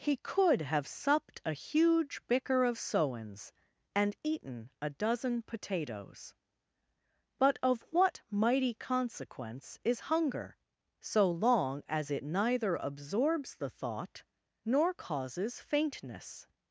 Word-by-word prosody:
He 290 -2 +2
could 335 - +3
have 150 -1 0
supped 290 +2 0
a 160 - 0
huge 320 - +2
bicker 255 +1 +3
of 240 -2 +1
sowens, 115 -8 -2 0.4
and 205 0 +2
eaten 130 - -5
a 150 - -1
dozen 235 - -1
potatoes; 165 - -6 1.0
but 270 0 +4
of 255 -2 +2
what 370 +2 +4
mighty 240 +4 +3
consequence 220 - -5
is 240 +1 -1
hunger, 320 -3 0 0.4
so 205 -4 +3
long 170 - +2
as 155 -2 -2
it 140 - -2
neither 205 - +1
absorbs 230 - -1
the - - -4
thought, - - -7 0.4
nor 295 +10 +3
causes 175 - -5
faintness? 295 -1 -3
230 Hz, 115 wpm, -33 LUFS, -, 1.0 s, but